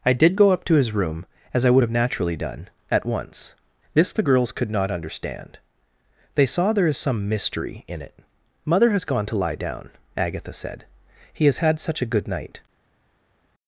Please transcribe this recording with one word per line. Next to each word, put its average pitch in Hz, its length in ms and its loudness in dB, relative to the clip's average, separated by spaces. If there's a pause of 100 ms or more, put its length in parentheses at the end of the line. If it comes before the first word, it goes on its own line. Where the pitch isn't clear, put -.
I 131 100 2
did 160 220 4
go 202 160 6
up 180 140 0
to - 100 2
his 123 180 2
room, 85 320 -2 (280)
as 123 120 0
I 127 40 6
would 127 140 6
have 113 100 0
naturally 113 460 -2
done, 76 320 -8 (200)
at - 160 0
once. 107 500 -6 (380)
This 170 200 2
the 214 100 0
girls 131 300 2
could 113 180 -4
not 101 220 0
understand. 76 680 -8 (800)
They 143 100 4
saw 185 260 0
there 196 160 2
is 147 100 0
some 110 300 -2
mystery 82 600 -4
in 82 140 -8
it. - 120 -14 (500)
"Mother 202 280 4
has 202 120 0
gone 110 240 -2
to 113 80 -4
lie 85 200 -2
down," 67 340 -8 (260)
Agatha 87 380 -4
said; - 320 -10 (480)
"he 156 120 0
has 139 120 4
had 160 220 0
such - 220 -4
a 120 40 -2
good 113 220 -2
night." 82 340 -8 (1040)